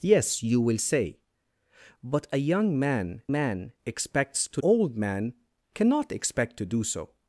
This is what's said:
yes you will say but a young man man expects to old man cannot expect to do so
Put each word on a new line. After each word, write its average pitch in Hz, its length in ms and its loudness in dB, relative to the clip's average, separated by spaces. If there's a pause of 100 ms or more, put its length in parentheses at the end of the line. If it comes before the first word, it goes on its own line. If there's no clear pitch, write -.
yes 180 400 4
you 117 180 2
will 117 200 2
say 110 400 -2 (840)
but 139 300 -2
a 143 40 0
young 165 420 2
man 113 420 0 (100)
man 120 400 -2 (140)
expects - 600 -4
to - 120 -4
old 180 360 2
man 104 380 -2 (420)
cannot 277 340 2
expect - 460 -4
to 101 100 -6
do 110 160 -2
so - 320 -6 (140)